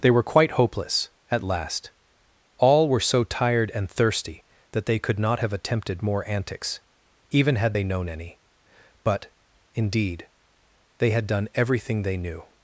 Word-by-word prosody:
They 125 -2 +7
were 120 0 +5
quite 155 +6 +5
hopeless, 125 -2 +1 0.2
at 120 -3 +1
last. 90 -4 -4 0.7
All 145 +5 +7
were 130 -2 +3
so 125 +1 +4
tired 115 -2 +1
and 100 -2 -4
thirsty 110 +3 0 0.3
that - - -3
they 115 -2 +1
could 105 0 -2
not 110 +3 +1
have 115 -3 -2
attempted 100 -1 -4
more 100 -1 -2
antics, 100 -4 -4 0.5
even 140 -1 +4
had 110 0 0
they 105 -1 0
known 95 -2 -3
any, 85 +1 -12 0.6
but, - - -1 0.5
indeed, 105 -5 -2 0.7
they 120 - +3
had 115 -1 0
done 105 0 -1
everything 120 -3 0
they 95 -1 -2
knew. 85 -2 -8
110 Hz, 155 wpm, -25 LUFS, 95-120 Hz, 0.7 s, They